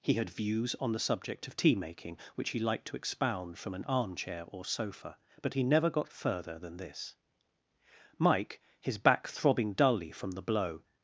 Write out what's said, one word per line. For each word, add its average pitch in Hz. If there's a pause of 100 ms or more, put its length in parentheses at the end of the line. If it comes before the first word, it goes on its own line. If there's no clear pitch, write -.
He 131
had 107
views 110
on 120
the 110
subject -
of -
tea 143
making 85 (180)
which -
he 117
liked 113
to -
expound 92
from 98
an 92
armchair 92
or 92
sofa, - (240)
but -
he 135
never 151
got 156
further 90
than 85
this. - (1000)
Mike, 156 (180)
his 110
back -
throbbing 113
dully 104
from 95
the 90
blow 95 (220)